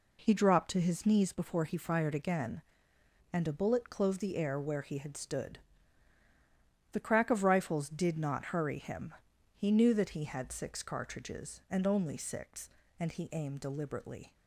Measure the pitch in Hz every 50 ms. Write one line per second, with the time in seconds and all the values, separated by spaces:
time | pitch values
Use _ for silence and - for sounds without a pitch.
0 | _ _ _ - - - 214 185 208 196 180 160 - - - 185 165 180 170 -
1 | - 214 214 208 190 175 - - 175 - - 170 160 - - 160 - - 170 165
2 | 156 151 151 143 - 190 175 160 123 110 - 160 - _ _ _ _ _ _ _
3 | _ _ _ _ _ _ - 175 170 160 147 - 196 214 247 240 - - - -
4 | 202 190 190 185 208 196 - - 160 143 135 143 143 151 151 143 147 - 151 139
5 | 139 151 139 - - _ 151 135 - - - - - _ _ _ _ _ _ _
6 | _ _ _ _ _ _ _ _ _ _ _ _ _ _ _ _ _ _ - 214
7 | - - 208 220 233 - 254 208 190 190 185 190 - - 170 151 143 - 156 147
8 | 180 175 160 160 156 147 135 131 - - - 175 156 143 127 - - - 104 90
9 | - 165 - - _ _ _ _ _ _ _ _ - 202 214 214 233 240 233 208
10 | 190 - - 156 151 - - 135 127 - - - - 131 - - - - - 131
11 | - - - - - - - - - - - - _ _ 190 190 185 196 202 208
12 | 180 143 - - - - - - - _ _ - - - _ - _ _ _ _
13 | 170 160 - - 170 - - 160 151 139 139 139 - 139 139 147 151 139 - 117
14 | - - 127 107 - - _ _ _